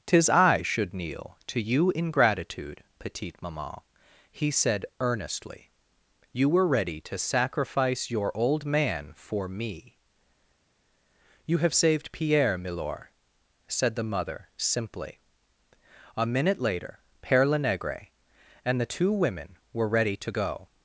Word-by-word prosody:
"'Tis 170 -2 +7
I 180 0 +7
should 100 -5 -1
kneel 85 -4 -8
to 120 - -2
you 135 - +3
in 165 0 -2
gratitude, 105 - +1 0.2
petite - - -9
maman," 80 -4 -9 0.5
he 150 - -2
said 110 -8 +2
earnestly, 120 -7 -4 0.6
"you 135 +3 +2
were 180 +4 +4
ready 95 - 0
to - - -9
sacrifice 130 -2 0
your 105 -4 -2
old 140 +7 +1
man 125 - 0
for 100 -3 -5
me." 95 -3 -8 1.5
"You 170 +1 +1
have 170 -3 +2
saved 155 -2 +4
Pierre, 150 - +2
milor," 90 -1 -7 0.6
said 120 -3 0
the 115 - -3
mother 100 -6 -5
simply. 115 -3 -2 1.0
A 115 - +2
minute 135 +11 +1
later 105 -8 -3 0.2
pere 130 +1 +5
Lenegre 145 -3 -1 0.6
and 125 0 +1
the 120 - 0
two 185 +4 +1
women 95 - -2
were 115 -2 -1
ready 110 -3 +2
to - - -7
go. - - -4
120 Hz, 130 wpm, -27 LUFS, 100-150 Hz, 1.5 s, Tis